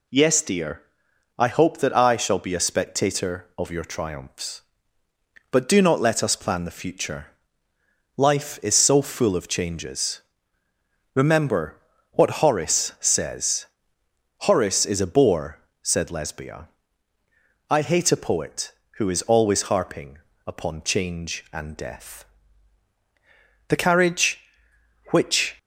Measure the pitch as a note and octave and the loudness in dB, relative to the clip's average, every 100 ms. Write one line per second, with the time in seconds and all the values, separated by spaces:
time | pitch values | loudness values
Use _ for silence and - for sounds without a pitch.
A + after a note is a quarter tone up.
0 | _ C3 D#3 - - F2+ D#2 E2 _ _ | _ 2 4 2 -2 -6 -6 -10 _ _
1 | _ _ _ - B2 - D#3+ - C3+ - | _ _ _ -2 0 4 2 2 0 4
2 | B2 A#2 - F#2+ F#2 F2 - - F2+ - | 2 2 0 -2 -2 -4 -2 -2 -4 -2
3 | G2 - F#2+ F2+ - - F2 E2+ D2+ - | -2 -2 -6 -8 -12 -10 -8 -8 -8 -8
4 | D#2+ C#2+ C2 - - - _ _ _ _ | -8 -8 -14 -14 -14 -14 _ _ _ _
5 | _ _ _ _ _ B2+ C3 G3+ F#3 A#2 | _ _ _ _ _ 0 4 4 6 4
6 | A2+ G#2+ A2 - - F#2 E2+ - F#2+ - | 2 0 -2 -2 -2 -4 -4 -8 -12 -8
7 | - D2 D2 _ _ _ _ _ _ _ | -10 -10 -14 _ _ _ _ _ _ _
8 | _ - C#3 D3 - - G#2 - - C#3+ | _ 2 2 2 -4 -8 0 2 4 4
9 | C#3 - A#2 F2+ - - F2 E2 C#2+ C2+ | 2 0 0 0 -4 -4 -4 -6 -10 -6
10 | - - _ _ _ _ _ _ _ _ | -8 -8 _ _ _ _ _ _ _ _
11 | _ - C#3+ D#3+ C#3+ F#2+ D#2 - _ _ | _ 0 4 2 2 -2 -4 -12 _ _
12 | _ - E3+ - D#3 G#2 D2+ - - - | _ 2 2 4 2 2 -2 -2 -4 -4
13 | - - D#2 B1 - - - _ _ _ | -2 -2 -2 -6 -4 -4 -8 _ _ _
14 | _ _ _ _ - F3+ G#2 - - G2 | _ _ _ _ 2 2 2 0 -2 -2
15 | F#2 C#3 B2+ E2 C#2+ - _ _ - F#2+ | 2 4 6 4 -4 -14 _ _ -4 -2
16 | E2 E2+ D2+ - C2 G#1 F2+ _ _ _ | -2 -6 -8 -10 -16 -16 -20 _ _ _
17 | _ _ _ _ _ _ _ D3+ C#3 F3 | _ _ _ _ _ _ _ 0 2 0
18 | E3+ C#3+ - F2 C#2 - - _ _ - | 2 0 0 -4 -4 -10 -12 _ _ -4
19 | G2+ F2 - A2+ A2 G2 - G2+ F2+ - | -2 -2 2 2 4 0 0 -2 -2 -12
20 | C#2+ C#2 _ _ - - F2 D#2 - G#2 | -16 -20 _ _ -16 -8 -8 -6 -4 -2
21 | F2+ E2+ E2 - _ D#2+ D2+ D#2 B1+ - | -2 -8 -8 -10 _ -12 -12 -12 -14 -14
22 | - - - _ _ _ _ _ _ _ | -18 -20 -20 _ _ _ _ _ _ _
23 | _ _ _ _ _ _ _ D3+ F3+ F3 | _ _ _ _ _ _ _ 0 2 4
24 | F3 F3 - - _ _ _ _ _ _ | 2 2 -2 -2 _ _ _ _ _ _
25 | - E3+ - - - - | 0 0 2 -2 -4 -8